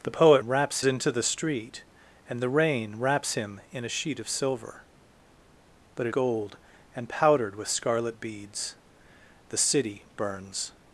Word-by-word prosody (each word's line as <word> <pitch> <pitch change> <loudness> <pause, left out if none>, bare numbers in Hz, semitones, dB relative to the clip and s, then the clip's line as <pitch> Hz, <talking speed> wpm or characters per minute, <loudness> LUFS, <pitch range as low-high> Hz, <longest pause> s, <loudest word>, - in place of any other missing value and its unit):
The - - -5
poet 155 -4 +8
wraps 135 +3 +1
into 135 +2 +2
the 120 -3 -2
street, 145 -9 -2 0.5
and 125 -1 -6
the 125 - 0
rain 130 -8 +2
wraps 140 +3 +1
him 100 -2 -6
in 130 -3 -8
a 115 - -6
sheet 140 -7 -3
of 110 - -9
silver. 130 -4 -3 1.1
But 125 -2 -3
it 115 - -4
gold 110 -5 -1 0.4
and 120 -2 -9
powdered 145 -10 +4
with 105 0 -9
scarlet 115 -1 -1
beads. 105 -2 -7 0.7
The - - -8
city 110 -9 +3
burns. 95 -2 -5
120 Hz, 150 wpm, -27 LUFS, 110-135 Hz, 1.1 s, poet